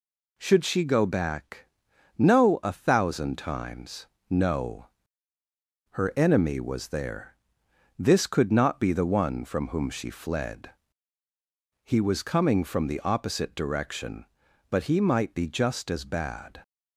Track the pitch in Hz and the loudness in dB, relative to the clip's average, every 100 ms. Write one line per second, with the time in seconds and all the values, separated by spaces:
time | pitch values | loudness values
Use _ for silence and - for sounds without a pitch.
0 | _ _ _ _ - 190 - 185 156 127 | _ _ _ _ 4 4 4 -2 2 2
1 | 101 92 85 76 _ - _ _ _ _ | 2 0 -2 -4 _ -20 _ _ _ _
2 | _ - 143 254 233 170 101 - - 120 | _ 2 6 8 6 2 -4 -4 2 2
3 | 92 78 71 65 - 67 60 60 60 - | 2 -2 -4 -4 -6 -6 -8 -12 -14 -16
4 | - _ _ 90 92 73 62 53 - _ | -18 _ _ 2 2 0 -4 -10 -20 _
5 | _ _ _ _ _ _ _ _ _ - | _ _ _ _ _ _ _ _ _ -4
6 | 95 - 165 135 80 69 60 65 - 76 | -2 2 4 4 2 -2 -6 -8 -6 -6
7 | 65 53 - _ _ _ _ _ _ - | -6 -10 -16 _ _ _ _ _ _ -2
8 | 95 185 - - 110 107 135 - 98 85 | 4 4 4 0 4 4 2 2 0 2
9 | 87 104 82 64 60 82 67 82 67 - | 2 2 0 -4 -6 -6 -2 -2 -4 -6
10 | 60 - 80 80 60 57 - _ _ _ | -12 -10 -6 -4 -6 -10 -18 _ _ _
11 | _ _ _ _ _ _ _ _ - 117 | _ _ _ _ _ _ _ _ -2 0
12 | 101 95 - 170 175 98 85 92 76 73 | 2 -2 0 0 2 2 0 -2 -2 -4
13 | - 113 - - 85 - 73 73 73 - | -4 -4 -4 -6 -6 -6 -4 -4 -6 -10
14 | 57 53 - _ _ _ _ 95 - 170 | -10 -12 -18 _ _ _ _ -4 0 2
15 | 202 117 107 - 85 - 123 - - 82 | 2 2 0 -4 -4 0 -2 -2 -6 -6
16 | 69 85 76 58 - - - _ _ | -4 -6 -6 -10 -16 -20 -20 _ _